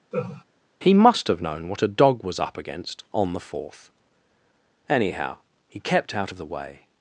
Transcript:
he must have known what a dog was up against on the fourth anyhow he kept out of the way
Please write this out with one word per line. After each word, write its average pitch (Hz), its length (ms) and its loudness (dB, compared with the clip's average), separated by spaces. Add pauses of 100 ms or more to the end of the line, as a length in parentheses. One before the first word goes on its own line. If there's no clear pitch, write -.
(800)
he 190 120 6
must 220 340 6
have 87 120 0
known 80 280 -6
what 98 160 -2
a 104 40 2
dog 117 360 4
was 90 160 -6
up 80 180 -4
against 82 460 -12 (100)
on 92 200 0
the 87 60 -6
fourth - 520 -12 (1000)
anyhow 80 460 0 (320)
he - 100 -18
kept 160 380 -2
out 98 160 -4
of 95 80 -14
the 85 80 -10
way 71 380 -12 (180)